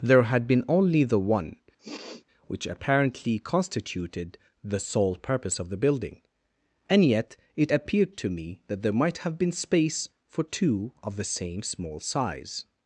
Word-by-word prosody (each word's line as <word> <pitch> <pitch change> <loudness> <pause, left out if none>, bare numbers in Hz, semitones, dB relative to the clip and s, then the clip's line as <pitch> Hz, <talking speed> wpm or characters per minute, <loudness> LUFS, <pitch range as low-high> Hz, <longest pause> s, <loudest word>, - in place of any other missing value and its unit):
There 130 +1 +8
had 120 0 +1
been 125 -1 +4
only 170 -2 +5
the 120 -5 +2
one, 100 -4 0 0.9
which - - -7
apparently 130 -5 +1
constituted 90 - -4 0.2
the 100 -1 -3
sole 100 -3 0
purpose 100 -3 -2
of 90 -1 -7
the 100 - -6
building, 140 +4 0 0.7
and 195 0 +7
yet 115 -5 +2 0.2
it 150 -1 +2
appeared 195 +6 +2
to 105 - -3
me 85 +1 -8
that 100 -1 -6
there 110 - +1
might 165 +9 +1
have 165 -2 -5
been 180 -1 +1
space 160 -2 +1 0.2
for 160 - -3
two 130 - -1
of 105 -1 -8
the 105 - -4
same 90 +2 -4
small 80 -8 -6
size. - - -4
120 Hz, 160 wpm, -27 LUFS, 100-160 Hz, 0.9 s, There